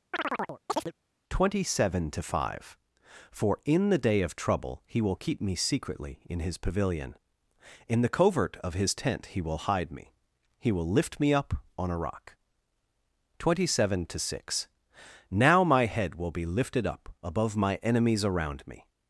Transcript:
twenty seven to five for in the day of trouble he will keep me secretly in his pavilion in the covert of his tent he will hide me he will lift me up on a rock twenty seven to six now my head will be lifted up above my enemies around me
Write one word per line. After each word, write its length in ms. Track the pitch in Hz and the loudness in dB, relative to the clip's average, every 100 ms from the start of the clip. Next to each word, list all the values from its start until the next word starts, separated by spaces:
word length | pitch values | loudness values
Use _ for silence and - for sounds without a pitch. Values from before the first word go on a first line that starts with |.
| _ 359 311 196 202 139 - 277 175 - _ _ _ | _ -8 0 0 0 -6 -4 -4 -4 -12 _ _ _
twenty 440 | - 190 202 180 | 2 4 4 0
seven 380 | - 104 90 78 | 2 2 2 -2
to 100 | - | -4
five 540 | - 82 58 50 - - _ _ _ - - | -4 -2 -2 -6 -16 -20 _ _ _ -20 -20
for 280 | - 104 92 | -2 0 0
in 260 | - 165 202 | 2 2 4
the 80 | 175 | 2
day 240 | 117 104 | 2 2
of 140 | 85 - | 0 -2
trouble 460 | - 87 65 65 _ | -2 -2 -2 -10 _
he 140 | 120 | -2
will 160 | 107 90 | 0 -2
keep 240 | - 101 | -4 -4
me 140 | 101 | -4
secretly 680 | 87 - 143 - - 71 69 - | -2 -2 -2 -4 -8 -10 -12 -8
in 140 | 87 | -4
his 180 | 87 82 | -4 -4
pavilion 560 | - 90 95 82 64 - _ _ _ _ - - - | -2 0 0 0 -6 -12 _ _ _ _ -20 -20 -2
in 140 | 117 | 2
the 60 | 120 | 2
covert 480 | - 190 165 87 - | 4 4 4 -2 -2
of 160 | 90 | -4
his 200 | 85 98 | -2 -2
tent 320 | - 135 90 - | 0 -2 -2 -4
he 140 | 101 | -6
will 180 | 80 80 | -4 -4
hide 320 | - 98 76 | 0 0 -2
me 220 | 71 - _ _ _ _ _ | -8 -16 _ _ _ _ _
he 140 | 120 | 0
will 160 | 92 82 | 0 2
lift 320 | 110 - - | 2 0 0
me 140 | 147 | 2
up 200 | 143 - - - - | 2 0 -6 -6 -6
on 140 | 90 | -2
a 80 | 85 | -2
rock 380 | 76 - - _ _ _ _ _ _ _ _ _ _ _ | -4 -8 -20 _ _ _ _ _ _ _ _ _ _ _
twenty 380 | 165 175 175 | 0 2 2
seven 300 | - 104 95 85 | 2 2 0 -2
to 120 | 82 | -6
six 500 | - - - - - _ _ - - - _ | -6 -8 -6 -6 -8 _ _ -20 -20 -20 _
now 340 | 95 135 180 | 2 6 6
my 220 | 185 131 117 | 6 4 4
head 280 | 120 90 | 0 -4
will 160 | 73 87 | -4 -6
be 160 | 82 85 | -4 -2
lifted 400 | 95 131 131 92 | -2 0 -2 -2
up 260 | 67 - - | -6 -14 -12
above 340 | 87 85 110 104 | -4 0 0 2
my 200 | 98 98 | 0 0
enemies 480 | 113 120 117 110 | 2 2 4 2
around 420 | 101 90 76 71 - | 2 0 -2 -6 -12
me 200 | 58 _ _ | -18 _ _